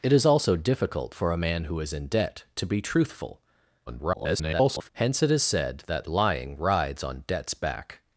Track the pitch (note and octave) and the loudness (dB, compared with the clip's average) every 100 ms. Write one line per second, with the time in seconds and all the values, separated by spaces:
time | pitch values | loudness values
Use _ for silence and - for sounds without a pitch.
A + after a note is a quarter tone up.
0 | C3 C#3 D3+ D3 - F2 E2 C3 - D#2 | 6 6 6 4 4 2 2 0 0 -2
1 | B1+ - F2 E2+ E2 E2+ D#2+ E2 D2+ D2+ | -6 -2 0 0 0 -2 -4 -4 -4 -6
2 | C#2+ A2 G#2 - - - F2 G#2 - E3 | -2 0 0 -6 -14 -8 -2 -2 0 0
3 | D#3 - - - _ _ _ _ - A#1+ | 0 -4 -12 -12 _ _ _ _ -14 -6
4 | D#2 F#2 - D#2+ D#2 - C3+ - - - | -2 -2 0 0 0 2 2 2 -10 -2
5 | D3 C3+ D3 D3+ - F#2 B1+ C2+ - D#2 | 0 2 2 2 2 0 -2 -6 -6 -6
6 | F2 F2 G#2 C#2+ C2 C#2 F2 F#2+ C#2 C#2 | -2 2 2 0 -6 -2 0 2 0 -4
7 | C#2 C2 - F2+ - - D#2 A1 - - | -8 -8 -4 -6 -4 -4 -4 -6 -12 -20
8 | _ | _